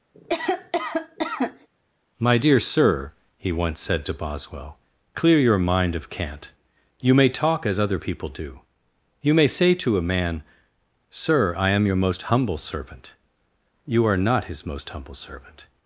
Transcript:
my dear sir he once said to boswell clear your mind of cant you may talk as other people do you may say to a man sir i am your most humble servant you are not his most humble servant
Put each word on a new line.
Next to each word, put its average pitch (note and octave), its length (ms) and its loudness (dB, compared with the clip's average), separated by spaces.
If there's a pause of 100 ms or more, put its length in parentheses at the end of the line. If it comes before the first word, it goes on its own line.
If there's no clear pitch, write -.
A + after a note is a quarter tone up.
(2250)
my A#2+ 180 4
dear C3 240 4
sir D#2 500 2 (260)
he F#2 140 -4
once E2 300 -2
said D#2 240 -4
to - 80 -6
boswell D2 680 -10 (360)
clear D#3+ 240 4
your A#2 180 4
mind F2+ 380 2
of D#2 140 -8
cant D2+ 420 -10 (480)
you B2+ 120 2
may C3+ 160 6
talk D#3+ 380 -2
as G2 140 -2
other G2 180 0
people E2 320 -6
do C#2+ 320 -12 (640)
you C#3+ 120 2
may D#3 140 6
say F3+ 280 2
to A#2 220 0
a F2 40 2
man F2 420 -2 (680)
sir A2 460 0
i F#2+ 140 2
am G2+ 160 2
your F#2+ 100 2
most F#2 280 0
humble A2+ 340 0
servant - 560 -10 (720)
you A#2 200 2
are G2+ 120 2
not G#2+ 280 0
his D#2+ 200 -12
most C#2 240 -8
humble C#2 240 -12
servant - 540 -16 (180)